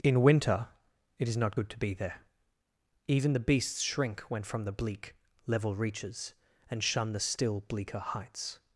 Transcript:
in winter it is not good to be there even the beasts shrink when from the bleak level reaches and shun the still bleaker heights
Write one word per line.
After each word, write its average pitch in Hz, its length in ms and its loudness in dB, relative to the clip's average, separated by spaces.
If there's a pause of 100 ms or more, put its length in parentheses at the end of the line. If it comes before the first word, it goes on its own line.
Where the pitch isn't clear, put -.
in 127 200 6
winter 127 460 6 (500)
it 131 80 0
is 113 100 -2
not 113 180 2
good 107 180 -2
to - 60 -14
be 104 160 -2
there 92 280 -8 (880)
even 139 260 2
the 127 60 2
beasts 123 420 2
shrink 123 480 -4
when 110 140 -4
from 110 220 -6
the 101 60 -4
bleak 104 440 -6 (320)
level 107 280 0
reaches 107 600 -6 (340)
and 110 140 -4
shun 110 300 -2
the 104 60 -4
still 104 420 -2
bleaker 104 400 -6
heights - 580 -8 (160)